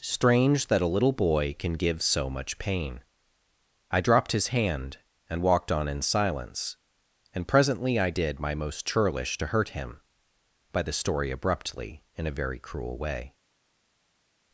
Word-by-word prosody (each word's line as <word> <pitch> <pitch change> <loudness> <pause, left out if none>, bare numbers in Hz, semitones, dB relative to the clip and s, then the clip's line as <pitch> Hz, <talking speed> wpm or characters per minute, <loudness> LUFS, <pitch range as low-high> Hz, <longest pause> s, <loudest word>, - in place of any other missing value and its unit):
Strange 130 +3 +4
that - - +3
a 85 -1 +1
little 125 +7 +4
boy 75 - +1
can 85 -3 -3
give 85 -1 -1
so 65 - +3
much 65 0 -6
pain. 75 -11 -4 0.9
I - - +3
dropped - - +5
his 105 -4 +4
hand 85 - -2 0.3
and 80 +1 -4
walked 90 -1 +3
on 75 -1 0
in 70 0 -5
silence, 80 - 0 0.6
and 90 -1 -5
presently 130 -1 +4
I 95 - +2
did 80 -5 -2
my 75 0 -3
most 75 0 -6
churlish 65 - +1
to - - -4
hurt - - +1
him - - -10 0.7
by - - 0
the - - -6
story 70 -2 0
abruptly 65 - -4
in 80 - -6
a 75 -3 -5
very 65 -2 -4
cruel 60 0 -9
way. 70 -4 -5
80 Hz, 155 wpm, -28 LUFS, 70-100 Hz, 0.9 s, dropped